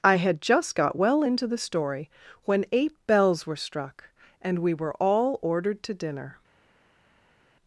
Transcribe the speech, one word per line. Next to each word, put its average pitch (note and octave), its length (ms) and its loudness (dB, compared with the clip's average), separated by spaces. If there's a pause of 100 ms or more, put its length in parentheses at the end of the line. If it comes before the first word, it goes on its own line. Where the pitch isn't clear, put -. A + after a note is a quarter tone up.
I G3 120 6
had F3 260 0
just C#4+ 320 0
got D3 240 0
well C4+ 300 2
into B3 240 -2
the A#3 100 -4
story, D3 500 -6 (360)
when G3 280 2
eight C#4+ 240 0 (120)
bells G3 400 4
were D#3 80 -6
struck, - 540 -10 (300)
and F#3 200 -2
we E3+ 160 0
were D#3 200 -4
all A3 440 2
ordered F3 440 -2
to G#3+ 100 -8
dinner. C#3+ 440 -8 (1300)